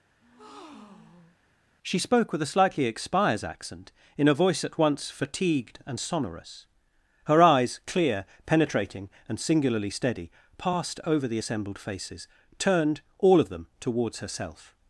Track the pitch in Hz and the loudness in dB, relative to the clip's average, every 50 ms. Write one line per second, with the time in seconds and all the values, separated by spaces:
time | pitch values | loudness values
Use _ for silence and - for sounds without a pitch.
0 | _ _ _ _ 226 240 240 _ 427 427 415 415 359 311 277 214 208 202 190 170 | _ _ _ _ _ _ _ _ -20 -20 -20 -18 -18 -18 -18 -20 -20 -20 -20 -20
1 | 165 165 170 175 - _ _ _ _ _ _ _ _ _ _ _ _ - - 180 | -20 -20 -20 -20 -20 _ _ _ _ _ _ _ _ _ _ _ _ -4 -4 -4
2 | - - 247 240 220 - - 151 156 147 - 190 190 185 - 165 135 113 110 - | 0 2 2 2 2 0 -2 -4 -4 -2 2 2 2 2 2 0 0 0 -2 -4
3 | - - - 180 208 170 113 101 - 82 80 _ - - 92 85 92 - _ _ | -8 -2 0 2 2 2 0 -2 -4 -8 -12 _ -14 -14 -14 -16 -18 -20 _ _
4 | _ _ _ - 143 147 147 127 180 190 165 - - 143 - - 156 151 143 - | _ _ _ 2 4 4 6 6 4 2 2 0 -4 -6 0 2 2 2 2 -2
5 | - - - - 147 - - - 196 175 156 135 110 - _ - - - 127 110 | -6 -14 -8 -8 -8 -8 -4 -2 0 0 0 0 -4 -6 _ -18 -12 -10 -8 -8
6 | - - 180 160 127 87 82 82 - - - - - _ _ _ _ _ _ _ | -6 -4 -4 -4 -4 -4 -8 -12 -14 -16 -20 -20 -20 _ _ _ _ _ _ _
7 | _ _ _ _ _ - 151 160 175 170 147 131 123 113 - - _ - - 185 | _ _ _ _ _ 2 6 8 8 8 8 6 2 0 -4 -10 _ -4 0 0
8 | 170 139 107 98 95 _ - _ _ - 160 160 156 - - 120 - - - 95 | 2 2 0 -2 -6 _ -20 _ _ 2 4 4 4 2 0 -4 -4 -4 -8 -12
9 | 98 98 _ - _ - 113 104 - - 160 160 139 127 113 107 101 101 - - | -12 -12 _ -20 _ -8 -8 -6 -2 0 2 2 2 2 0 0 -2 -4 -6 -2
10 | - 127 110 95 87 - _ - _ _ _ - - 180 180 175 151 - - - | -2 -2 -2 -4 -10 -12 _ -20 _ _ _ -6 -4 -2 -2 -2 -4 -6 -10 -8
11 | - 170 156 151 131 117 113 110 107 - 120 107 104 101 101 - - 113 101 92 | -2 0 0 0 0 -2 -4 -4 -4 -4 -4 -4 -4 -6 -10 -10 -8 -10 -8 -8
12 | - - 92 90 - _ _ _ _ _ - _ - 196 190 170 151 151 151 - | -10 -12 -14 -16 -16 _ _ _ _ _ -12 _ 0 0 2 2 2 0 -2 -4
13 | _ _ _ _ - 185 185 165 123 92 92 82 82 _ _ _ - 131 113 120 | _ _ _ _ 6 6 8 6 6 2 -4 -12 -12 _ _ _ -6 -4 -2 -2
14 | 120 110 - - - 95 - - 104 82 76 - - - _ _ _ | -2 -4 -4 -8 -12 -10 -8 -8 -10 -10 -10 -16 -20 -20 _ _ _